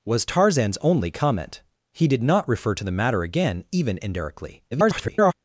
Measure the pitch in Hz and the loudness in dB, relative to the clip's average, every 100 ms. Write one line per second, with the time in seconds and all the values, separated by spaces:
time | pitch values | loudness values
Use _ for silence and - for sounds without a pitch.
0 | - 113 - 175 208 151 107 95 151 175 | -2 -2 0 2 4 4 0 0 2 2
1 | 87 - 147 104 73 - _ _ _ - | 0 -2 -2 -2 -6 -16 _ _ _ 0
2 | 165 131 123 196 - 113 113 98 98 90 | 2 2 2 2 2 -2 -2 -2 -2 -2
3 | 120 104 85 160 170 87 - 180 135 92 | 0 0 -2 -2 -2 -4 -4 -2 -2 -4
4 | 104 90 76 - - - _ 135 214 - | -6 -6 -6 -8 -16 -16 _ 0 0 0
5 | - - 196 - | -4 2 2 2